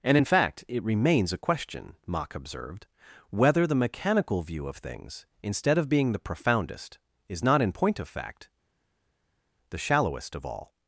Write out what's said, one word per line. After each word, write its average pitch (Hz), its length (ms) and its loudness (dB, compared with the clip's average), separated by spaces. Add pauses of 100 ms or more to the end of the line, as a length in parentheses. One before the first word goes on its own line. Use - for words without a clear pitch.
And 135 140 4
in 143 100 6
fact - 420 2
it 120 160 -4
remains 110 500 2
a 90 40 -4
question, - 580 -6 (100)
Mach 82 300 -6
observed, 67 520 -12 (440)
"whether 147 360 4
the 135 160 2
mechanical 165 580 0
view 78 240 -8
of 67 120 -8
things, - 480 -14 (180)
instead 139 340 0
of 147 120 0
being 135 240 2
the 98 120 -6
profoundest, - 720 -2 (280)
is 87 160 -6
not 139 180 4
in 98 120 2
point 202 260 0
of 85 80 -6
fact, - 420 -12 (1200)
the - 100 -8
shallowest 107 560 0
of 69 100 -8
all." 57 280 -10 (160)